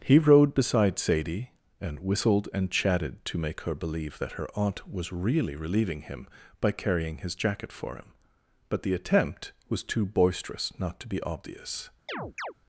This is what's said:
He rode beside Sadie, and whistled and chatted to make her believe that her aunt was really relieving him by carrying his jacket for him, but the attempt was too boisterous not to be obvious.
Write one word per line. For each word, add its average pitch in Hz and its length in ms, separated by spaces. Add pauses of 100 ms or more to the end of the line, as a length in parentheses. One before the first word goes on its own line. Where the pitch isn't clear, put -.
He 135 140
rode 147 380
beside 107 420
Sadie, 82 540 (280)
and 76 200
whistled 101 520
and 95 200
chatted 87 540
to - 120
make 80 240
her 80 140
believe 78 420
that 67 160
her - 220
aunt 101 320
was 98 240
really 92 440
relieving 82 460
him 65 260 (320)
by 104 120
carrying 80 480
his 87 160
jacket - 360
for - 240
him, - 180 (560)
but 101 120
the 92 140
attempt - 580 (160)
was 107 140
too 107 240
boisterous - 720
not 90 220
to - 60
be 104 140
obvious. - 680 (760)